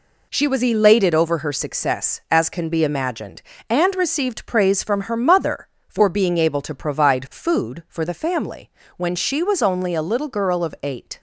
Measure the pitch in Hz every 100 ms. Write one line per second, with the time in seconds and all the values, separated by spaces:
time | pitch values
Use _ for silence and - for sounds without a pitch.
0 | _ _ _ - 285 247 240 220 214 226
1 | 190 160 165 165 147 139 - - 151 107
2 | - - _ 160 160 - 165 165 151 143
3 | 131 117 101 82 - - - 254 370 370
4 | 359 - 254 - - 233 190 196 - 202
5 | 196 233 254 381 139 - - _ _ -
6 | 202 180 185 170 160 143 - 139 151 143
7 | 147 131 131 - - 302 117 135 - -
8 | 160 170 339 349 156 65 - _ - -
9 | 175 175 - 285 359 403 202 185 180 165
10 | 160 240 294 208 196 180 165 - 143 127
11 | _ -